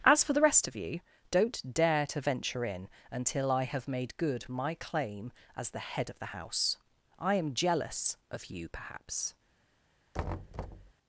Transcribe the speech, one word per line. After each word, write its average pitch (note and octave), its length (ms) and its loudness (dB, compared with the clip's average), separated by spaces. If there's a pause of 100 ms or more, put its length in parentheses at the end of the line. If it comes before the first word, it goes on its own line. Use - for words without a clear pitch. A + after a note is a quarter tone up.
As C4+ 200 8
for D4 100 2
the C#4+ 80 6
rest D4 260 8
of - 80 -10
you, G#2+ 240 -4 (300)
don't F3+ 440 2
dare D#3 340 4
to C#3 160 -4
venture B2 420 0
in G2 240 -4 (220)
until C3+ 420 0
I C3 120 2
have B2+ 220 -4
made B2+ 300 -4
good C#3+ 320 -2
my C3 260 -2
claim A#2 560 -4 (260)
as - 140 -6
the - 220 -10
head - 160 -2
of - 100 -14
the - 140 -10
house. - 480 -4 (400)
I F#3+ 160 0
am D#3+ 200 0
jealous - 640 0 (140)
of - 160 -8
you, E2 220 -8
perhaps." - 680 -10 (1700)